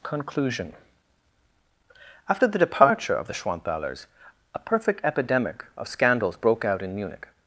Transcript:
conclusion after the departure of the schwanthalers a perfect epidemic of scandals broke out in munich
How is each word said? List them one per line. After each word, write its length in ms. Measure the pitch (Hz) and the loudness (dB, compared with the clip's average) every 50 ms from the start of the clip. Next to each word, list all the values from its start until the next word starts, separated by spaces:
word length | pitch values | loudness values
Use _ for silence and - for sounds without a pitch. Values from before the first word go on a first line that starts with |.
| - | -6
conclusion 680 | - 151 147 139 - - 151 139 131 - - 90 76 - - _ _ _ _ _ _ _ _ _ _ _ _ _ _ _ _ _ _ _ _ _ _ - - - - - - _ | -6 -6 -6 -6 -4 -2 0 0 0 -2 -4 -6 -8 -12 -20 _ _ _ _ _ _ _ _ _ _ _ _ _ _ _ _ _ _ _ _ _ _ -20 -20 -20 -20 -20 -20 _
after 200 | - 196 - 254 | -2 2 2 2
the 100 | 226 208 | 2 4
departure 580 | 196 175 - - - 135 139 - - - - 95 | 2 0 0 6 6 6 6 6 0 0 -2 -2
of 120 | - - | -2 -2
the 80 | - | -6
schwanthalers 760 | 78 - - 104 87 85 - 87 80 78 76 67 65 - - _ _ _ - - _ _ _ _ - | -8 -6 -4 -4 -4 -4 -4 -4 -4 -4 -4 -6 -8 -10 -16 _ _ _ -20 -20 _ _ _ _ -12
a 40 | - | -12
perfect 420 | _ - 226 220 - - 202 - | _ 0 0 0 2 -2 -2 0
epidemic 600 | - 151 - - 127 120 127 127 117 85 - - - - _ | -4 -2 0 -2 0 2 2 0 0 -2 -6 -10 -18 -18 _
of 120 | - - | -12 -10
scandals 500 | - - - 127 123 123 120 107 90 85 | -10 -2 2 2 4 4 2 0 -2 -2
broke 260 | - - 113 113 113 - | 2 2 2 2 2 0
out 200 | 107 98 92 95 | -2 -2 -2 -4
in 120 | 92 95 | -6 -6
munich 320 | 101 101 87 - - - - _ _ _ | -6 -6 -8 -8 -12 -18 -20 _ _ _